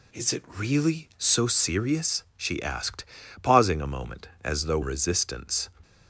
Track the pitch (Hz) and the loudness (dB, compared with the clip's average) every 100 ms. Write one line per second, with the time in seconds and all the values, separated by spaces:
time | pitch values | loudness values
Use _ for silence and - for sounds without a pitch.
0 | _ 123 120 - - 98 110 143 156 160 | _ -4 -2 -2 -8 -8 -2 2 0 -2
1 | 156 _ - - 117 - - 87 123 156 | -10 _ 2 4 4 2 2 0 0 -2
2 | 160 - - - - 82 73 62 - - | -2 -4 -8 -10 -6 -4 -4 -6 -8 -10
3 | - - - - - 127 104 78 69 65 | -18 -20 -20 -6 6 8 8 2 -2 -6
4 | 62 - - - - 73 80 78 69 67 | -8 -12 -18 -10 -4 -4 0 -2 -2 -2
5 | 85 90 - 60 - - - - - _ | 0 0 -2 -6 -6 -6 -6 -14 -20 _